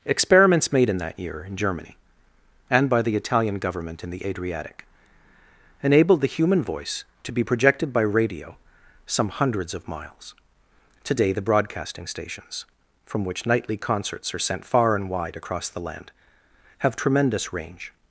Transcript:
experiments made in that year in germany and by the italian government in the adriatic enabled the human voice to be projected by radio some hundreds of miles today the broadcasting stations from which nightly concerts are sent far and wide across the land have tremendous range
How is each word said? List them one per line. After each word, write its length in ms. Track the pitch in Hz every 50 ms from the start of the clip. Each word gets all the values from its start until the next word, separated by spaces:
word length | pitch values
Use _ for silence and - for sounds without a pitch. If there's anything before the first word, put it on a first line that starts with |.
| _
experiments 680 | - - - - - 190 185 196 190 180 160 - - -
made 160 | 131 127 110
in 80 | 95
that 220 | 90 85 80 - -
year 260 | 92 82 80 78 85
in 80 | 95 98
germany 400 | 90 101 98 90 80 - - - _ _ _ _ _ _ _ _ _ _ _ _ _ _ _
and 180 | 127 131 139 135
by 140 | 123 117 113
the 120 | 117 107
italian 440 | 104 - - 123 117 113 107 98 98
government 440 | 90 95 87 90 82 82 85 - -
in 60 | 87
the 160 | 87 92 -
adriatic 640 | 98 92 90 90 90 85 78 76 - - - - _ _ _ _ _ _ _ _ - _ _ _ - _ _ _ _ _ _ -
enabled 380 | 139 143 151 165 170 190 147
the 60 | 135
human 360 | 127 - - 165 175 196 180 117
voice 400 | 92 80 71 73 - - - - _ _ _ -
to 80 | -
be 120 | 120 120 113
projected 500 | - 127 113 131 139 139 - 170 143 120
by 80 | 120
radio 560 | 110 104 101 110 113 104 95 76 73 80 - _ _ _ _ _ - - _ - _
some 240 | - - - 113 101
hundreds 460 | - - 143 135 110 101 90 82 -
of 120 | 87 -
miles 460 | - 82 76 76 76 - _ - - - _ _ _ _ _ _ _ _ _ _ _ _ _ _
today 300 | - 143 120 107 95 92
the 80 | 101
broadcasting 680 | 98 110 104 107 101 - - 90 80 - - - 87
stations 580 | 85 - - 80 80 - - - _ - - - _ _ _ _ _ _ _ _
from 180 | - - 107 98
which 220 | 90 90 - -
nightly 320 | 117 120 120 - - 110
concerts 560 | 104 - - 113 101 101 - - - - - -
are 60 | 85
sent 260 | - - 95 87 -
far 300 | - - 123 117 113 107
and 120 | 101 98
wide 300 | 92 92 90 85 82 -
across 320 | 85 - - 92 87 - -
the 120 | - 90
land 300 | 87 82 80 80 - - _ _ _ _ _ _ _ _ _ _ _ _ _ _
have 160 | - 135 120
tremendous 580 | - - 143 135 139 143 131 110 98 - - -
range 400 | 87 80 82 90 - - - _ _ _ _